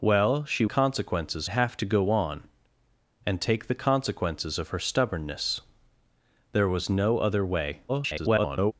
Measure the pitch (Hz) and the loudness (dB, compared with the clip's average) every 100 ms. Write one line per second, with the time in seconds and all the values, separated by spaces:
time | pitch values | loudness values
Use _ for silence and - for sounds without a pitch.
0 | 107 101 104 143 147 - 110 - 135 131 | 4 4 4 0 -2 0 0 2 0 0
1 | 98 90 80 80 78 107 120 - 101 104 | -2 -2 -2 -6 -2 0 -2 -2 0 2
2 | 95 107 82 76 - _ _ _ _ _ | 2 2 0 -6 -12 _ _ _ _ _
3 | _ _ - 92 - 113 - - - 135 | _ _ -4 -2 0 0 0 -2 2 2
4 | - 98 87 78 80 76 78 87 - - | 0 -2 -2 -2 -6 -6 -4 -4 -2 0
5 | 120 85 76 73 - - - _ _ _ | 0 -2 -6 -6 -6 -6 -12 _ _ _
6 | _ _ _ _ _ 107 98 90 - 98 | _ _ _ _ _ 0 2 0 0 2
7 | 104 117 107 101 95 90 73 73 - 139 | 2 2 2 0 0 0 -2 -6 -4 -4
8 | 139 76 78 107 87 69 101 | -4 -2 2 4 2 2 0